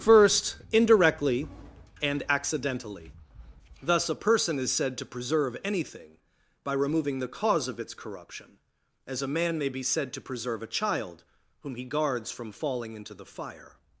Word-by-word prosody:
First, 210 Hz, -2 st, +8 dB
indirectly, 160 Hz, -, +5 dB, 0.5 s
and 145 Hz, -1 st, 0 dB
accidentally; 130 Hz, -, -2 dB, 0.7 s
thus 170 Hz, -1 st, +2 dB
a 160 Hz, -, -1 dB
person 210 Hz, -8 st, +2 dB
is 130 Hz, -1 st, 0 dB
said 130 Hz, 0 st, 0 dB
to -, -, -6 dB
preserve 125 Hz, +1 st, -2 dB
anything 170 Hz, -, -5 dB, 0.5 s
by 140 Hz, -, -3 dB
removing 140 Hz, 0 st, 0 dB
the 130 Hz, -, -3 dB
cause 170 Hz, -, 0 dB
of 130 Hz, -, -8 dB
its -, -, -7 dB
corruption, -, -, -13 dB, 0.5 s
as 130 Hz, 0 st, -5 dB
a 135 Hz, -, -3 dB
man 165 Hz, +3 st, -1 dB
may 140 Hz, -2 st, -1 dB
be 130 Hz, 0 st, -7 dB
said 135 Hz, 0 st, 0 dB
to -, -, -6 dB
preserve 120 Hz, -3 st, -6 dB
a -, -, -8 dB
child, 90 Hz, -, -3 dB, 0.4 s
whom 140 Hz, -3 st, -9 dB
he 125 Hz, -, -8 dB
guards 130 Hz, -3 st, -2 dB
from 115 Hz, -3 st, -10 dB
falling 120 Hz, -2 st, -5 dB
into 105 Hz, -1 st, -12 dB
the -, -, -17 dB
fire. -, -, -12 dB
140 Hz, 160 wpm, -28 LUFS, 125-160 Hz, 0.7 s, First